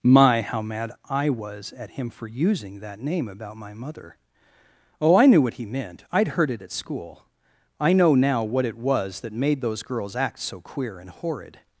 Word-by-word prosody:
My, 130 -2 +8
how 110 +1 -4
mad 110 +2 -6
I 140 +1 0
was 105 -5 -6
at 120 -5 -11
him 125 -3 -6
for 115 - -12
using 115 - -2
that 105 0 -12
name 150 +1 -3
about 105 +1 -12
my 105 -1 -13
mother! 135 +8 -12 0.8
Oh, 160 +3 +6
I 250 +8 +8
knew 195 - +9
what 120 - -2
he 120 - -8
meant. 110 -6 -8
I'd 210 +4 +3
heard 155 -5 +1
it 115 -6 -6
at 95 - -17
school. - - -8 0.5
(I 150 +5 +4
know 175 -6 +6
now 130 -3 +3
what 125 +4 0
it 115 -2 -5
was 115 -7 -1
that 115 -3 -10
made 135 +4 0
those 110 -3 -3
girls 105 -4 -6
act 130 -1 -2
so - - -6
queer 115 +2 -7
and 90 +1 -16
horrid.) 160 - -8
120 Hz, 205 wpm, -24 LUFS, 105-140 Hz, 0.8 s, knew